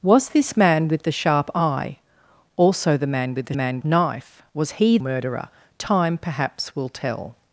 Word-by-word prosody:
Was 235 +8 +5
this 295 -6 +1
man 160 -6 +5
with 160 -1 -1
the 160 - 0
sharp 145 -1 +1
eye 160 -6 -2 0.6
also 175 -4 +4
the 145 +1 -3
man 130 -2 -3
with 130 -1 -5
the 130 - -7
man 130 -2 -3
knife? 155 -6 -1
Was 155 -1 -3
he 225 +2 +4
murderer? 130 - -5 0.3
Time, 170 -5 +1
perhaps, 155 -6 -5
will 135 -2 -6
tell. - - -7
155 Hz, 165 wpm, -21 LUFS, 135-175 Hz, 0.6 s, Was